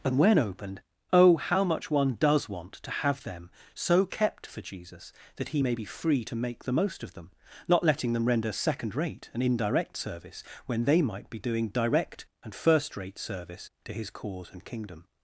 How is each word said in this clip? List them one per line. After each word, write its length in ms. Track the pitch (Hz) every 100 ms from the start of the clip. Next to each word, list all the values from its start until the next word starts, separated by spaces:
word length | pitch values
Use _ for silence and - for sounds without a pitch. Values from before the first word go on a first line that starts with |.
And 140 | 131 127
when 220 | 190 196
opened, 420 | 110 92 101 98 _ _ _
oh, 240 | 180 185 165
how 260 | - 185
much 280 | 190 160 -
one 240 | 147 135 110
does 300 | 151 151 -
want 240 | 90 87
to 160 | - -
have 320 | - 143 135
them 300 | 110 90 87 - -
so 300 | - - 175
kept 420 | 190 - 214 - -
for 140 | -
Jesus 520 | - 92 87 87 - - -
that 140 | - 127
He 120 | 151
may 160 | 131
be 140 | 120 107
free 380 | - 165 139
to 100 | 110
make 300 | 117 120 120
the 80 | -
most 320 | 127 196 -
of 80 | 104
them, 180 | - 87 _ - - -
not 160 | 170
letting 280 | 165 135 120
them 120 | 117
render 260 | 117 120 110
second 460 | - - 139 110 110
rate 340 | 170 92 -
and 100 | 117
indirect 540 | 127 120 107 135 - -
service 460 | 107 85 87 - - - -
when 180 | 117
they 160 | 120 170
might 300 | 135 98 -
be 80 | 110
doing 300 | 120 113 113
direct 580 | 120 117 151 165 - - _
and 120 | 117
first 420 | - 165 156 - -
rate 220 | 95 -
service 500 | - 95 87 87 - _
to 80 | -
His 180 | 107 107
cause 400 | - 107 92 87
and 140 | 92
kingdom! 400 | - 113 104 80 85 _